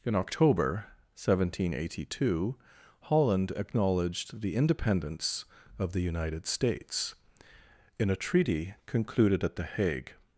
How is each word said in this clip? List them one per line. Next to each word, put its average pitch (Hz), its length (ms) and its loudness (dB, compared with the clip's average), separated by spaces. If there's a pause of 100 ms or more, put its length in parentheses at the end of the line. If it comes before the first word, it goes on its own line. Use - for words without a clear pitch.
In 113 120 0
October, 92 720 2 (260)
seventeen 90 640 0
eighty 82 500 -6
two, 98 320 0 (460)
Holland 101 540 2
acknowledged 95 840 0
the 98 140 -2
independence 101 880 0 (320)
of 90 140 -2
the 92 100 -2
United 82 460 -4
States - 720 -4 (800)
in 104 100 2
a 98 60 2
treaty 95 600 0 (120)
concluded 107 560 2
at - 140 -4
The 85 80 -6
Hague. 78 500 -4 (220)